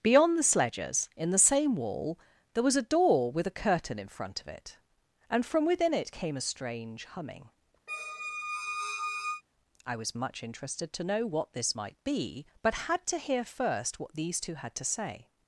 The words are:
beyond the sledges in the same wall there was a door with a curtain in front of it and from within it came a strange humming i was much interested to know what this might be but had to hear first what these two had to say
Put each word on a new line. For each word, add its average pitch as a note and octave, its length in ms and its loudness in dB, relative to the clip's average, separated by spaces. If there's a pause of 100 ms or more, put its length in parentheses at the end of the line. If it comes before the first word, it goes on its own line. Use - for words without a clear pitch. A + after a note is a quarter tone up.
beyond D#4 340 8
the D#4+ 60 2
sledges A2 720 2
in E3 140 -2
the F#3+ 80 4
same C#4 380 6
wall B2+ 420 -4 (380)
there A#3 80 2
was C4 120 4
a C#4 60 4
door A3+ 500 4
with E3 140 0
a F#3+ 120 -4
curtain D#3+ 420 0
in G2 80 -10
front G2 340 -10
of - 60 -16
it - 300 -16 (520)
and A#3+ 160 0
from D#4 180 2
within E4+ 300 2
it F3+ 180 -2
came D#3 240 -4
a C3 60 -6
strange A2+ 640 -8
humming A2+ 440 -12 (2250)
i B2 120 -6
was A2 180 -8
much A#2+ 260 -6
interested C3 520 -10
to - 100 -8
know G#3+ 240 -2
what D#3 260 -2
this - 220 -2
might G#2 300 -8
be C#3+ 420 -4 (160)
but - 240 0
had F4 220 0
to F4 100 -2
hear B3+ 260 -2
first C3+ 560 -2
what - 140 -10
these D#3+ 260 -4
two E3+ 160 -6
had C3 200 -10
to - 80 -6
say C#3+ 440 -4 (200)